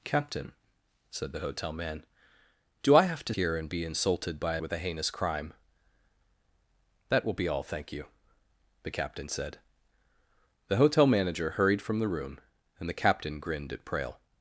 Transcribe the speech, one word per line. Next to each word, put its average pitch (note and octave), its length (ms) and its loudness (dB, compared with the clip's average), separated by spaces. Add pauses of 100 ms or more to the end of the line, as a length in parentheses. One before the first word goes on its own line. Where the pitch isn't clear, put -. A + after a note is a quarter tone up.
"Captain," - 500 -2 (580)
said - 200 -6
the D2+ 100 -6
hotel D2 300 -6
man, D#2+ 320 -6 (800)
"do C#3 140 8
I E3 80 10
have E3+ 220 -4
to A2+ 100 -4
here F2+ 240 0
and D#2+ 140 -4
be E2 160 -2
insulted E2 540 -2
by E2 200 -2
with D#2 140 -6
a E2+ 60 -4
heinous E2 320 -4
crime?" D#2 420 -4 (1600)
"That C3 140 2
will G#2 120 -2
be F2+ 120 -2
all, C#2 140 0
thank D2 320 -8
you," D2 140 -10 (760)
the - 100 -8
captain - 380 -6
said. - 300 -6 (1080)
The G2 80 2
hotel D3 280 8
manager F2+ 460 2
hurried G2+ 320 4
from A2 160 -2
the A2 80 0
room, C#2+ 340 -4 (400)
and E2+ 100 -6
the E2+ 40 -6
captain D2+ 480 2
grinned C#2+ 320 -6
at - 100 -10
Prale. C#2 360 -6 (220)